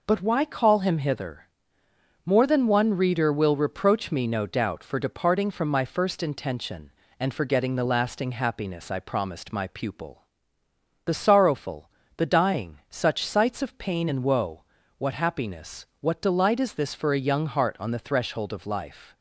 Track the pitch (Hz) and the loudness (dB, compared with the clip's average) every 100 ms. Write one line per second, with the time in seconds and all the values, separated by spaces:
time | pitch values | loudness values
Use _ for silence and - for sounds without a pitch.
0 | - 202 190 240 302 - 226 208 190 165 | 0 -2 2 0 0 2 4 4 2 0
1 | 139 127 90 73 _ _ _ _ _ _ | 0 -2 -4 -10 _ _ _ _ _ _
2 | _ _ - 202 262 294 240 202 220 185 | _ _ 2 4 6 4 4 4 4 2
3 | 185 170 156 147 151 143 147 - 202 214 | 2 4 2 4 2 4 0 2 2 2
4 | - 143 117 117 104 127 107 82 - 131 | 0 -2 0 0 0 0 0 -2 -6 -4
5 | 131 - 175 180 202 - 151 143 131 - | -4 0 0 2 -2 -2 0 0 0 -2
6 | 185 - 156 143 139 123 - 85 71 _ | -4 -2 -6 -4 -4 -6 -8 -12 -14 _
7 | _ _ 135 - 135 131 127 127 123 120 | _ _ -6 -2 0 0 0 -2 0 0
8 | 123 - 127 120 123 - 101 87 - 95 | -2 -4 -8 -2 -4 -2 -8 -8 -8 -8
9 | - 110 98 85 - 107 95 - 107 - | -4 -4 -4 -6 -8 -6 -6 -6 -8 -8
10 | 78 64 _ _ _ _ _ _ _ _ | -16 -16 _ _ _ _ _ _ _ _
11 | - 160 - 202 185 135 - 76 _ _ | -4 0 6 8 6 2 -6 -10 _ _
12 | _ - 160 170 190 170 87 76 _ - | _ -4 2 2 2 -2 -6 -16 _ 0
13 | - - - 202 240 - 262 _ - 170 | 0 0 -2 2 0 -2 -8 _ -6 -2
14 | 170 135 131 131 90 80 _ _ _ _ | -2 -2 0 0 0 -8 _ _ _ _
15 | 135 - 170 - 110 85 78 - - _ | -6 -2 -4 -2 -6 -8 -14 -18 -20 _
16 | 147 165 202 180 190 233 262 - 143 - | -4 -2 0 2 2 2 -2 -4 -6 -4
17 | 151 143 135 139 156 139 120 - 110 117 | -2 0 0 -2 -2 -2 -2 -2 -6 -6
18 | - 135 120 - 104 101 104 104 76 - | -2 -2 -2 -6 -6 -8 -6 -6 -6 -16
19 | - _ | -20 _